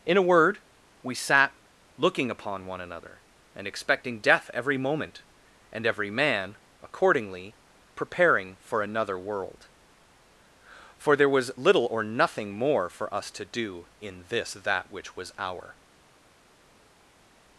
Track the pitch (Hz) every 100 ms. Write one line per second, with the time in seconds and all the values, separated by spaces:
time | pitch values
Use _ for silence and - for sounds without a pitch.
0 | - 185 180 175 160 214 _ _ _ _
1 | 127 123 - 139 139 - _ _ _ -
2 | 165 185 127 104 107 95 92 92 90 85
3 | - - _ _ _ - 98 - - 139
4 | 131 113 104 160 - - 143 135 135 151
5 | 110 - _ _ _ _ _ 110 113 101
6 | 101 110 147 107 95 107 _ _ - -
7 | 190 151 104 90 95 _ _ _ _ -
8 | 143 - 175 117 95 95 - 113 101 110
9 | 101 92 95 101 92 - - _ _ _
10 | _ _ _ _ _ _ - - - -
11 | - 143 143 135 123 - 151 185 120 113
12 | 107 120 165 - 104 101 139 123 87 -
13 | 107 101 - - 104 123 110 87 82 _
14 | 104 90 90 117 - 104 101 92 - 95
15 | - - 92 - 95 90 92 - _ _
16 | _ _ _ _ _ _ _ _ _ _
17 | _ _ _ _ _